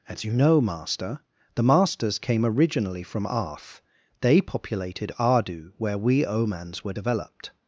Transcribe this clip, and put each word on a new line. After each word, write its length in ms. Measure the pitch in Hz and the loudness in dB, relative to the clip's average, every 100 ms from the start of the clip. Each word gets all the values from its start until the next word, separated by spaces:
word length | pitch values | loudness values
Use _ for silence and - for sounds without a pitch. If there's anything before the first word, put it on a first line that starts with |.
| - | -12
"As 160 | 90 | -8
you 100 | 110 | -2
know, 280 | 120 147 160 | 4 6 6
Master, 600 | 113 82 - - 95 143 _ _ _ | 2 -2 -8 -6 -6 -8 _ _ _
the 80 | - | 0
Masters 560 | 120 151 190 - 110 - | 4 4 4 0 -4 -4
came 260 | - 113 | -2 0
originally 580 | 113 113 160 135 98 92 | 2 2 2 2 -4 -6
from 220 | 87 113 | -6 -6
Arth. 560 | 104 120 85 73 - - _ _ _ _ | -2 -4 -4 -10 -16 -20 _ _ _ _
They 200 | 123 165 | 4 4
populated 720 | - - - 101 92 - 95 - | 4 -8 -4 -6 -6 -6 -8 0
Ardu, 540 | 120 127 101 82 80 _ | 2 2 2 -8 -12 _
where 200 | 107 101 | -4 0
we 260 | 113 131 | 2 2
Omans 600 | 120 107 113 87 87 87 | 2 0 -2 -4 -10 -8
were 100 | 101 | -8
developed. 600 | 95 104 113 - _ - _ | -4 -2 -2 -4 _ -20 _